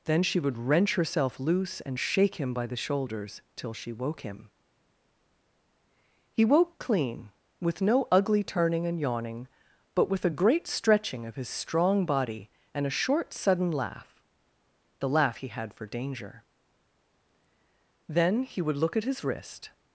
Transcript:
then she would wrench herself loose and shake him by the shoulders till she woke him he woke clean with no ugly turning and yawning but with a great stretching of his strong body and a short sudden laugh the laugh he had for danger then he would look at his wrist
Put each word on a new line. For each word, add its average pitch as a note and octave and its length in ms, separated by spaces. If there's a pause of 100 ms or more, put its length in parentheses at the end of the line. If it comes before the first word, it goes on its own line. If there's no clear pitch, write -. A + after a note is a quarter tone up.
then D#3+ 180
she F3+ 160
would C#3 180
wrench C#3+ 380
herself D#3 440
loose F3 420
and B2+ 180
shake - 380
him B2+ 180
by A#2+ 120
the A#2 100
shoulders A2 680 (140)
till A2+ 180
she - 180
woke B2+ 300
him G#2 280 (1800)
he A3 120
woke D4+ 340
clean B2 540 (280)
with E3+ 220
no A3+ 280
ugly G3+ 320
turning E3+ 440
and E3+ 120
yawning A#2+ 500 (460)
but F3 140
with F#3+ 160
a F3+ 60
great F#3+ 380
stretching G#3 600
of A2+ 80
his B2+ 140
strong F3+ 580
body A#2+ 440 (220)
and C#3+ 140
a - 140
short D4+ 320
sudden F3+ 380
laugh - 520 (800)
the C3+ 80
laugh C#3 300
he C3 120
had A2 240
for - 140
danger A2+ 580 (1600)
then F3 360
he - 180
would D3 140
look D#3 200
at G#3 80
his B3+ 200
wrist - 460 (240)